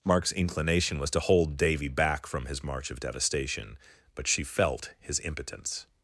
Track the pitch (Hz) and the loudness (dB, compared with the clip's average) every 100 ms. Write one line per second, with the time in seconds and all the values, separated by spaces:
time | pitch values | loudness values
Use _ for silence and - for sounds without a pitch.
0 | 98 90 - - 87 - 78 85 - 73 | 4 4 2 0 0 2 2 4 2 0
1 | 71 82 - 90 80 71 82 73 71 67 | 0 0 6 6 6 2 2 2 -2 2
2 | 78 71 - 73 64 67 73 67 - 64 | 2 0 -4 -8 -6 -6 -6 -6 -8 -8
3 | 64 64 - 73 67 - 52 58 - - | -6 -2 -2 -2 -2 -6 -10 -16 -20 -20
4 | _ - 71 - - - 85 65 - - | _ -8 -2 -2 0 2 2 2 -8 -14
5 | - - 82 78 - - - - - _ | -6 -4 -4 -6 -8 -10 -8 -10 -12 _